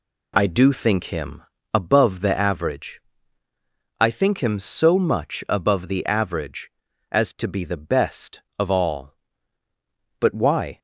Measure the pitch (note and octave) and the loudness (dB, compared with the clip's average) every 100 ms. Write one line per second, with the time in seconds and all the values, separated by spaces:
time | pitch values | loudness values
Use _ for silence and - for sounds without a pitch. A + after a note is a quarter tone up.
0 | _ _ _ G2 G2+ E2+ C3+ C3 A#2 F#2+ | _ _ _ 0 2 4 4 4 0 0
1 | - F2 C#2+ D2 _ _ _ G#2+ F2 C#3+ | -2 -6 -6 -10 _ _ _ -4 4 4
2 | A#2+ F#2 G2 D#2+ G2+ F2 E2+ C#2+ - - | 4 2 -2 2 0 0 -4 -6 -14 -18
3 | _ _ _ _ _ _ _ _ _ _ | _ _ _ _ _ _ _ _ _ _
4 | A2+ - G3 G3 A#2 G#2 - - D#3+ F#3 | 0 2 0 0 -2 -2 -4 2 2 4
5 | F3+ G2 D2+ - - G2 F2 G2 F2 F#2+ | 0 -2 -4 -12 -4 -2 0 0 0 -4
6 | - G#2+ G2 E2+ C#2+ - - _ _ _ | -2 -2 -2 -4 -6 -12 -16 _ _ _
7 | _ A2 A2+ - G#2+ F#2+ D#2+ E2 D2+ C3 | _ -2 -2 -4 -4 -4 -4 -6 0 0
8 | F#2+ - - - _ - F#2 F#2+ E2+ D2 | 0 -4 -10 -12 _ -6 0 2 0 -4
9 | C2+ _ _ _ _ _ _ _ _ _ | -10 _ _ _ _ _ _ _ _ _
10 | _ _ A#2 A2 B2 D#3+ D#2+ - | _ _ 0 2 0 0 -4 -8